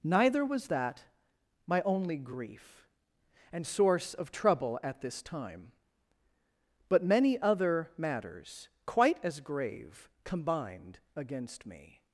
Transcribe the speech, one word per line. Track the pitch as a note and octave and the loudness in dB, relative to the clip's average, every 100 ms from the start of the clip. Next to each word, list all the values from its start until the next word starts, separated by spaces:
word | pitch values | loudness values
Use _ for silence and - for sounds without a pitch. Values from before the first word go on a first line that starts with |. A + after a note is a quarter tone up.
Neither | D#3 F#3 B3+ C#4+ | 4 4 6 4
was | C#4 C4+ - | 0 -2 -2
that | D3 B2 - - _ _ _ _ _ - | -2 -2 -6 -20 _ _ _ _ _ -2
my | F3+ | 0
only | G3 F#3+ F3+ D3+ | 2 0 -2 -6
grief | B2 B2+ A#2 G#2+ - - _ _ _ _ _ _ _ | -8 -10 -10 -14 -20 -20 _ _ _ _ _ _ _
and | E3+ D3+ | -10 -6
source | - G3 F3 - | 4 4 4 0
of | - D#3 | -10 -10
trouble | - G#3+ E3 B2+ A#2+ | 2 4 4 0 -4
at | C#3 C3 | -6 -6
this | B2+ - | -10 -10
time; | - E3 G#2+ E2+ F2 _ _ _ _ _ _ _ _ _ _ _ _ | -10 -10 -10 -12 -18 _ _ _ _ _ _ _ _ _ _ _ _
but | F#3 | 4
many | F3+ G#3+ C4+ B3 | 6 6 6 4
other | G#3 G#3 F3+ E3 E3 - | 2 4 2 2 -2 -6
matters | D#3+ B2 G2+ F2 - - - _ | -4 -4 -6 -14 -16 -18 -20 _
quite | - - C4 F4 | -4 4 4 4
as | F3+ D3 | -4 -6
grave | C#3 C#3+ A#2+ - - - - _ | -8 -4 -4 -8 -16 -20 -20 _
combined | - F3+ D#3 E3 A2 F#2 F#2 F#2 _ | -8 -4 -2 -2 -4 -12 -16 -20 _
against | - C3 C3+ A#2+ - | -12 -8 -8 -8 -12
me. | G#2+ E2 C#2+ _ _ | -16 -18 -20 _ _